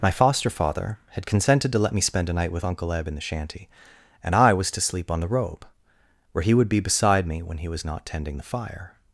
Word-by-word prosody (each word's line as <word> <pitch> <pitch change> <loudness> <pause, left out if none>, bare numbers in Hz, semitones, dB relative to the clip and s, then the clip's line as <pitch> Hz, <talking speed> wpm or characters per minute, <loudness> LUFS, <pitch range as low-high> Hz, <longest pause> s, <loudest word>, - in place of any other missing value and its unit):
My 95 - +4
foster 130 +4 +3
father 105 +3 -3
had - - -9
consented 135 +7 +3
to 110 - +2
let 105 0 +1
me 100 - 0
spend 90 -1 +2
a 85 - -3
night 85 0 -2
with 85 0 -6
Uncle 85 -1 -4
Eb 80 -2 -4
in 75 - -7
the - - -10
shanty, 80 0 -8 0.6
and - - -1
I - - +8
was 95 0 0
to - - -5
sleep 90 -1 -1
on 85 -1 -2
the 85 - -3
robe, 100 - -3 0.7
where - - -2
he 115 - +4
would 120 -3 +4
be 105 - +3
beside 95 -1 +4
me 80 0 -6
when 85 -1 -9
he 85 +2 -8
was 80 -1 -6
not 80 0 -8
tending 75 -3 -7
the - - -12
fire. 95 -6 -9
90 Hz, 250 wpm, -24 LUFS, 80-105 Hz, 0.7 s, I